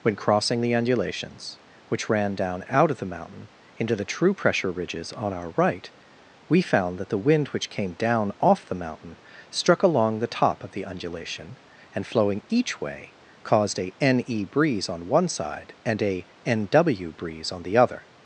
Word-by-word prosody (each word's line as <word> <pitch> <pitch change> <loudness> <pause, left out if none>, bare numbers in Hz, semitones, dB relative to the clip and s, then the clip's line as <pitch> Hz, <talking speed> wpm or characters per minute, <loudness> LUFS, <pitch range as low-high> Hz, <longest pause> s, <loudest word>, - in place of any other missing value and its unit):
When 115 -3 +2
crossing 105 +4 +2
the 120 0 +1
undulations 120 +1 -2 0.3
which - - -3
ran 105 -2 +1
down 95 -1 -4
out 155 +6 +5
of 140 - -3
the 95 -4 -7
mountain 85 -2 -14 0.3
into 115 0 0
the 100 -2 -5
true 180 - +2
pressure 100 - +1
ridges 85 -1 -7
on 105 -2 -5
our 85 -3 -8
right - - 0 0.6
we 175 +4 +5
found 90 - +1
that 95 0 -8
the 95 - -2
wind 150 -2 +4
which 100 0 -4
came 95 -4 -5
down 110 +1 +1
off 195 - +5
the 90 -1 -7
mountain 80 -3 -12 0.3
struck 175 +1 +3
along 110 - +4
the 120 +2 -2
top - - 0
of - - -15
the 95 - -7
undulation, 90 -2 -9 0.4
and - - -4
flowing 100 -1 +1
each 240 +2 0
way, 70 -1 -9 0.3
caused 105 -3 +2
a 90 0 -6
N 130 -3 +5
E 110 -5 -3
breeze 135 - +1
on 85 +1 -8
one 175 - +4
side - - -6
and 110 -1 -1
a 95 -4 -1 0.2
N 110 -4 +1
W 120 - +3
breeze 80 0 -7
on 90 -2 -10
the 90 - -1
other. - - +4
105 Hz, 185 wpm, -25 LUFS, 90-120 Hz, 0.6 s, out